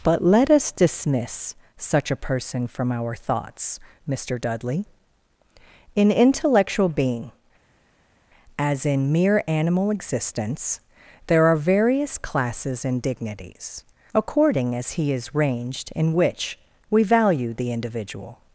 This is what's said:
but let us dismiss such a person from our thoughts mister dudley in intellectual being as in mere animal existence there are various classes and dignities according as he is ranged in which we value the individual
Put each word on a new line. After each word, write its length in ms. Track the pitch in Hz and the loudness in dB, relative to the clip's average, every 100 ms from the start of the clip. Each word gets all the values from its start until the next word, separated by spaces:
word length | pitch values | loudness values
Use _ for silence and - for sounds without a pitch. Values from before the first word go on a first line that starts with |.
but 200 | - 165 | 2 2
let 260 | 175 214 269 | 4 4 6
us 220 | 294 - | 4 4
dismiss 840 | - 175 - 151 131 120 - - - _ - | 2 2 2 -2 -2 -2 -10 -14 -16 _ -18
such 320 | - 151 - | -2 -2 0
a 60 | |
person 520 | 135 - 131 - 127 120 | -6 -4 -6 -4 -6 -6
from 240 | - 123 | -4 -4
our 240 | 120 117 | -2 -6
thoughts 640 | 117 - 113 - - - - - _ - | -6 -4 -4 -4 -12 -12 -12 -16 _ -8
mister 320 | 135 - 123 | -8 -4 -4
dudley 460 | 117 113 123 147 208 _ _ _ _ _ _ - - - - | -4 -4 -4 -4 -6 _ _ _ _ _ _ -20 -20 -20 -6
in 160 | - 208 | 2 4
intellectual 760 | 196 247 269 302 233 190 - 185 | 6 4 4 4 4 2 0 0
being 420 | 147 131 117 113 _ _ _ _ _ _ _ _ _ _ _ - - | 2 0 -2 -8 _ _ _ _ _ _ _ _ _ _ _ -14 -4
as 280 | 147 139 147 | -2 0 0
in 260 | 139 135 | 0 2
mere 300 | 160 190 208 - | 2 4 2 0
animal 420 | 156 160 180 202 | 0 0 0 0
existence 920 | 208 - - - - 151 156 - - _ _ - - - | -4 -4 -6 -4 -4 -4 -6 -8 -10 _ _ -20 -20 2
there 180 | 165 160 | 4 6
are 120 | 160 | 4
various 600 | 151 190 233 269 285 - | 2 2 2 2 -2 -8
classes 680 | - 143 123 117 139 123 | -4 -2 -2 -4 -6 -4
and 180 | 135 127 | -2 -2
dignities 840 | 131 123 113 101 - - - - _ _ _ | -2 -4 -8 -10 -14 -16 -16 -18 _ _ _
according 640 | 220 - 294 302 165 123 120 | -4 0 2 2 2 -2 -4
as 160 | 123 | -6
he 200 | - 147 | -2 -2
is 240 | 131 120 147 | -2 -2 0
ranged 560 | 147 120 120 131 - - | 0 0 -6 -8 -10 -2
in 180 | 160 | 0
which 440 | 160 151 - - - _ _ _ | 2 0 0 -12 -12 _ _ _
we 140 | 214 | 2
value 500 | 202 226 220 151 117 | 4 4 4 2 -2
the 180 | 113 123 | -4 -4
individual 680 | 117 113 117 101 104 95 113 _ | -4 -4 -6 -8 -12 -14 -18 _